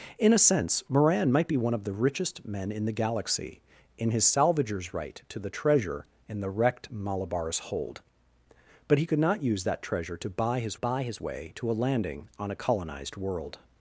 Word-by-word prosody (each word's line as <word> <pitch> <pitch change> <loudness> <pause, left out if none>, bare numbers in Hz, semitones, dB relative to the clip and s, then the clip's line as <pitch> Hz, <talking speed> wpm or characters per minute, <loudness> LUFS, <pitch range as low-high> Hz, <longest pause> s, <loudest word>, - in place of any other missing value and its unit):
In 220 0 +7
a - - +7
sense, 190 -2 +6
Moran 145 +1 +4
might 155 +5 +3
be 155 -4 +1
one 120 -1 0
of 115 -4 -3
the 100 - -5
richest 140 - -1
men 100 -2 -6
in 105 0 -4
the 110 - -1
galaxy 110 -3 -2 0.4
in 115 0 -1
his 115 -1 +4
salvagers' 130 - +3
right - - -8
to - - -9
the 100 - -7
treasure 145 - +1 0.2
in 105 -2 -7
the 95 - -4
wrecked 120 +5 0
Malabar's 95 -6 -3
hold. - - -7 0.9
But 145 - +6
he 155 - +1
could 155 -2 0
not 165 +2 +2
use 105 -7 0
that - - -2
treasure 85 0 -5
to 105 - -7
buy 115 +6 -1
his 110 -4 -5
buy 125 +2 -2
his 115 -5 -7
way - - -8
to 115 - -4
a - - +2
landing 115 - -2
on 100 0 -5
a 100 - -5
colonized 80 - -3
world. 95 -2 -6
115 Hz, 200 wpm, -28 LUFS, 100-135 Hz, 0.9 s, In